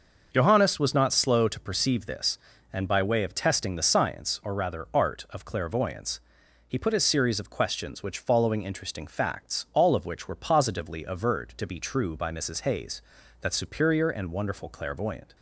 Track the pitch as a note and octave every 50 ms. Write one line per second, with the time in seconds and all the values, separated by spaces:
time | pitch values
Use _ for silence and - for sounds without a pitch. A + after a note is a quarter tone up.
0 | _ _ _ _ _ _ - C3 C3 F3+ G#3+ G#3 G3+ F#3 - - D3 B2+ - C#3
1 | C3+ - - - - C3+ A#2+ A#2 A2+ G#2+ - - - - F#2 - - C3+ B2+ G#2+
2 | - - C2 - - - - _ _ - - - _ _ - F#2+ F#2+ F2+ G2+ G2
3 | F#2+ G2+ A2+ A2+ G2+ F2+ - - - D#3+ - - - G2+ F2+ E2 E2 - - G3+
4 | C#3+ E2 - - - - - - - G#2 G2 G2+ F#2+ F2+ E2 D#2+ - - - C#3+
5 | G2+ D2+ - - - - - G2 - - - G2+ F2 E2 F2 B2 B2+ E2 A#1+ G#1
6 | G1+ - - - _ _ _ _ _ _ _ _ _ _ - B2 - A3 A3 F#3+
7 | - - - D3 B2+ B2 A2 G2+ G2 - - - A#2 G#2+ - - - D2 - -
8 | - G2 - - - - A#2+ A#2 A#2 A2+ A2 A2 F2 G2 G2 - F#2+ F2+ - E2
9 | D2+ - - - B2+ F#2+ - - _ _ - - - _ - D3 E3+ F3+ C#3 F#2+
10 | F2 F2 E2 - - - F2 - - - D#3+ D3+ C3+ B2+ F#2 F2+ D#2 - E2 E2
11 | D#2 - F#2+ E2+ G2+ A#2+ G#2+ C#2 A#1+ - - - G#2 F2 F2 E2+ - - - C3+
12 | A2+ E2+ D#2+ D2+ E2+ E2 E2 D#2+ - - E2 - - C#3+ A2+ E2 A1+ - - -
13 | _ _ - - - - - _ - F#2 - - F#2+ - - - D#3 D#3+ D#3+ D#3
14 | D#3+ D#3+ - G#2+ F#2+ E2+ E2 F#2+ G#2 G2 - - - D2 - - D#2+ C#2+ D2 C#2+
15 | G2+ G#2+ F2 - - _ - _